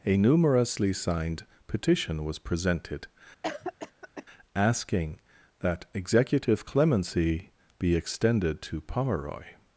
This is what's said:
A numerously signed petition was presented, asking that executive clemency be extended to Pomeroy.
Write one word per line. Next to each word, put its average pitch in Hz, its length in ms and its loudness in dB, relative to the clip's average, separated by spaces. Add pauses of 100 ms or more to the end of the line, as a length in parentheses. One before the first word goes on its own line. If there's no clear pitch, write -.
A 98 140 4
numerously 123 760 4
signed 82 520 -4 (220)
petition 82 580 -2
was 78 140 -6
presented, 85 720 -4 (1500)
asking 92 680 0 (400)
that 87 340 -2
executive 113 720 2
clemency 90 880 0 (260)
be 87 160 2
extended 90 680 0
to 80 160 -8
Pomeroy. 98 760 -6 (180)